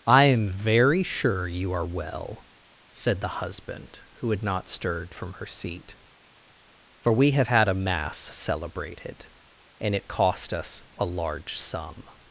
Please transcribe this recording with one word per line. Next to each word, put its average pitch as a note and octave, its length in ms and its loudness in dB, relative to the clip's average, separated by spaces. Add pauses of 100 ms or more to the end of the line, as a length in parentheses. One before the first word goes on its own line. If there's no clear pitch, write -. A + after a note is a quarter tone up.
"I C3 180 8
am A2+ 260 4
very A#2 520 4
sure F#2+ 440 0
you F2+ 240 -2
are F2 140 0
well," F2 600 -6 (440)
said G2 320 0
the - 60 -4
husband, - 720 -8 (140)
who A#2+ 140 -4
had G#2 140 0
not F#2+ 240 -2
stirred E2+ 460 -4
from F2+ 200 -10
her - 120 -10
seat, - 500 -6 (1040)
"for A#2+ 140 2
we C#3 180 4
have C3+ 160 2
had A2+ 200 4
a F#2+ 60 2
mass F2+ 440 -2
celebrated, - 1080 -2 (520)
and G#2 160 0
it - 120 -4
cost - 460 0
us - 300 -2 (140)
a A2 80 -2
large E2 520 -4
sum." - 520 -4 (220)